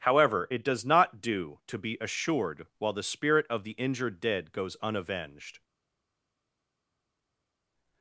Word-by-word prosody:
However, 145 Hz, +3 st, +5 dB
it 120 Hz, -3 st, -3 dB
does 130 Hz, -2 st, 0 dB
not 155 Hz, -, +6 dB
do 95 Hz, -10 st, -4 dB
to -, -, -6 dB
be -, -, -5 dB
assured -, -, -2 dB
while 105 Hz, -1 st, -1 dB
the 105 Hz, -, -5 dB
spirit 155 Hz, +1 st, +3 dB
of 115 Hz, -4 st, -2 dB
the 110 Hz, 0 st, -10 dB
injured 125 Hz, -7 st, -3 dB
dead -, -, -1 dB
goes 95 Hz, -1 st, -5 dB
unavenged. 90 Hz, -8 st, -6 dB
110 Hz, 125 wpm, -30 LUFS, 95-130 Hz, -, not